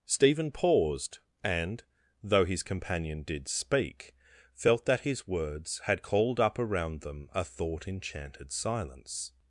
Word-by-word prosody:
Stephen 150 +2 +5
paused 75 - +2 0.2
and, 90 +6 -1 0.4
though 100 -2 +6
his 90 -1 -1
companion 80 -5 -4
did 75 -3 -6
speak, - - 0 0.4
felt 115 - +4
that 130 -2 +4
his 140 -7 -3
words 80 -4 -3
had - - +2
called 110 +5 +2
up 110 +1 +4
around 85 -10 -1
them 70 0 -11
a - - 0
thought 80 +1 -6
enchanted 75 -7 -9
silence. 70 - -4
90 Hz, 135 wpm, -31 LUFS, 75-110 Hz, 0.4 s, though